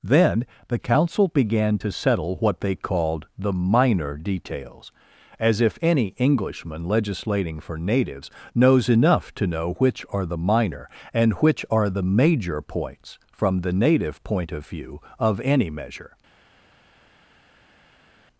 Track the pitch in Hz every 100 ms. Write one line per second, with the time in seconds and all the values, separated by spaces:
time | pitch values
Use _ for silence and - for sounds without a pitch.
0 | - 147 160 101 123 - _ 117 - 123
1 | 170 - 190 147 110 110 107 104 104 -
2 | 135 110 80 92 110 95 98 95 - 92
3 | 80 80 - - 95 92 92 113 131 98
4 | 73 76 87 95 - 78 67 - - _
5 | _ _ _ - 113 104 113 - 165 160
6 | 101 - 127 139 80 - 85 78 85 110
7 | 101 95 - 101 85 80 - 80 87 131
8 | 101 67 - - - 120 127 131 120 117
9 | 151 131 - - 95 80 85 87 127 -
10 | - 101 90 82 87 113 107 67 64 -
11 | - 113 117 104 156 147 - 110 104 95
12 | 92 101 151 156 90 76 - 90 69 64
13 | - - _ _ 101 95 90 92 127 160
14 | 80 - - 101 85 80 - 82 65 73
15 | - - 110 101 123 143 87 76 65 -
16 | 73 _ _ _ _ _ _ _ _ _
17 | _ _ _ _ _ _ _ _ _ _
18 | _ _ _